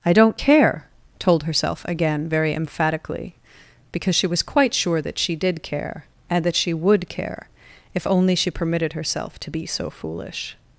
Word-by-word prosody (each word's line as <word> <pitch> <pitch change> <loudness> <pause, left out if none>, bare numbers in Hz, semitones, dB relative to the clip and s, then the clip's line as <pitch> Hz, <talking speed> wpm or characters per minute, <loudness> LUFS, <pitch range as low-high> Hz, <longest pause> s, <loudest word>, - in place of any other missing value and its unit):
"I 175 - +5
don't 220 +2 +7
care," 295 +2 +5 0.3
told 170 -5 +3
herself 155 -3 -1
again 160 -2 -1
very 155 -1 +1
emphatically, 160 0 -3 0.6
because 185 -3 -1
she 190 - +4
was 175 -1 +1
quite 280 -5 +3
sure 165 -3 +1
that - - -7
she 170 - +1
did 165 0 -2
care 150 +2 -7 0.2
and 175 -1 0
that 175 -2 +1
she 175 0 +2
would 185 +3 +2
care - - -8 0.5
if - - -3
only 185 -1 +3
she 180 +1 +1
permitted 165 -2 -2
herself 160 -1 -4
to - - -10
be - - -6
so - - -4
foolish. 80 +1 -9
170 Hz, 170 wpm, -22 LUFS, 160-185 Hz, 0.6 s, don't